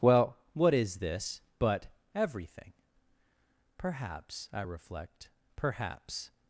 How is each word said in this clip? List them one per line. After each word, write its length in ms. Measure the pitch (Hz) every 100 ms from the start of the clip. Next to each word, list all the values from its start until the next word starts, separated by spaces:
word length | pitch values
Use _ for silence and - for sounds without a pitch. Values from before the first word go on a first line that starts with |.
"Well, 340 | 120 123 117 - _
what 200 | 151 170
is 240 | 135 107 95
this 460 | 87 80 - - _ _
but 280 | 117 101 - - _ 202
everything?" 560 | 208 113 82 - - - _ _ _ _ _ _ _ _ _ -
"Perhaps," 680 | 185 139 107 76 - - -
I 100 | 101
reflect, 720 | 92 82 - 85 82 _ - _ _ -
"perhaps." 760 | 147 - 101 - - - - _